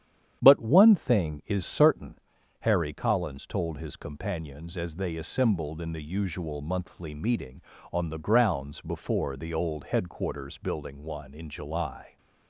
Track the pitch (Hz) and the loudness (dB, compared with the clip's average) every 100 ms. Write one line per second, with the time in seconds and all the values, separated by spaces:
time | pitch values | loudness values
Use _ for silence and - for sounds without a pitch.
0 | _ _ _ _ 127 139 110 156 226 202 | _ _ _ _ 8 8 6 8 8 8
1 | - 113 80 76 - 101 - - 156 - | 4 2 2 -6 -2 -2 -2 4 4 4
2 | 65 - _ _ _ _ 113 98 76 73 | -10 -14 _ _ _ _ 2 2 0 -2
3 | 120 101 82 69 - 104 85 76 78 - | 0 0 -2 -8 -4 -2 -2 -4 -8 -8
4 | 80 73 107 87 78 69 82 92 87 80 | -10 -6 -4 -4 -6 -10 -8 -6 -6 -4
5 | 95 82 78 - 123 90 76 80 82 82 | -4 -4 -4 0 2 2 -2 -4 -6 -6
6 | 73 95 98 92 80 73 73 92 87 - | -4 -2 -2 -4 -4 -4 -2 -4 -4 -10
7 | 78 73 104 113 65 65 - - - 87 | -10 -4 -2 -2 -4 -14 -20 -20 -4 -2
8 | 82 80 78 117 110 71 69 73 80 85 | -2 -4 2 4 4 0 -4 -10 -6 -6
9 | - 107 73 69 82 80 85 76 - 120 | -2 -2 -2 -4 -4 -2 -2 -4 -2 -4
10 | 87 - 85 71 69 - 92 80 73 69 | -4 -6 -4 -4 -10 -6 -4 -4 -6 -10
11 | 76 76 73 71 80 - 73 80 76 65 | -8 -8 -10 -12 -10 -8 -4 -2 -2 -6
12 | - _ _ _ | -18 _ _ _